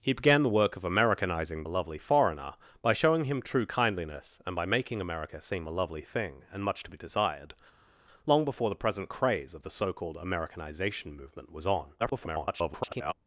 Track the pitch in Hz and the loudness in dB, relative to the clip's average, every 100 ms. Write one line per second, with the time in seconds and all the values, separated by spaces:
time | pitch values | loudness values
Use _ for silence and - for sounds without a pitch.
0 | - 127 147 143 139 107 104 95 90 95 | -2 4 6 8 6 6 4 2 0 4
1 | 117 101 92 82 80 78 78 90 82 78 | 6 4 2 0 -2 -4 -2 -2 -2 -8
2 | - 147 107 76 69 - - - 117 110 | 2 4 4 2 -8 -12 -20 -2 0 4
3 | 160 165 139 139 - 131 110 - 117 92 | 4 4 0 -2 0 0 0 2 2 2
4 | 80 73 - - - 87 87 117 - 110 | -4 -8 -12 -10 -6 -4 0 0 0 -6
5 | 90 82 78 78 - 95 80 85 87 80 | -4 -6 -6 -10 -6 -6 -4 -2 -2 -4
6 | - 117 98 69 - 101 101 - - 80 | -6 -6 -6 -10 -12 -4 -4 -4 -8 -12
7 | 82 104 101 73 73 - - _ _ _ | -4 0 0 -2 -14 -20 -20 _ _ _
8 | _ - - 147 147 - 113 98 113 101 | _ -8 2 4 4 0 -2 0 -2 -2
9 | 90 - 131 95 67 80 - - 98 - | -8 0 2 2 -2 -12 -8 -2 -2 -2
10 | 87 78 87 87 82 - 78 78 98 - | -8 -6 -2 -2 -2 -8 -10 -4 -4 -2
11 | 80 73 69 - - 78 90 92 71 _ | -10 -12 -14 -16 -14 -4 0 0 -2 _
12 | 127 127 - 78 67 - 82 - - 101 | -2 -2 -4 -4 -4 -2 -4 -2 -6 -4
13 | 80 - | -6 -6